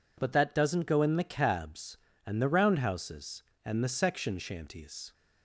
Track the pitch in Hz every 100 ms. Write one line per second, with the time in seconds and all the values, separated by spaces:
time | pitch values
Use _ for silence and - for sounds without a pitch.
0 | _ - 131 147 147 - 147 175 165 147
1 | 151 160 180 - 131 90 78 - - -
2 | _ _ - 107 135 175 208 170 120 90
3 | - 78 - - _ _ 117 110 127 -
4 | 185 - - 92 - 90 80 85 76 -
5 | - _ _ _